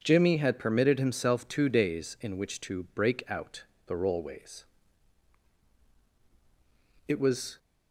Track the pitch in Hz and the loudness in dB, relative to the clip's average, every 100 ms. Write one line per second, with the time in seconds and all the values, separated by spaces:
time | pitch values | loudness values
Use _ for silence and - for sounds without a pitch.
0 | - 165 175 160 139 120 113 110 135 131 | 6 6 6 4 0 0 0 2 4 2
1 | 131 120 127 123 - - 143 120 95 82 | 0 0 0 0 -2 -2 2 2 2 -2
2 | 78 - 110 95 98 - - 92 87 - | -8 -10 -8 -6 -6 -8 -8 -8 -6 0
3 | 107 123 - 92 82 - - _ - 87 | 0 0 -6 -8 -8 -18 -20 _ -8 -2
4 | 95 87 76 71 - - _ _ _ _ | 0 -2 -6 -14 -16 -20 _ _ _ _
5 | _ _ _ _ _ _ _ _ _ _ | _ _ _ _ _ _ _ _ _ _
6 | _ _ _ _ _ _ _ _ _ _ | _ _ _ _ _ _ _ _ _ _
7 | - 147 135 123 - - _ _ _ | -4 0 2 0 -6 -14 _ _ _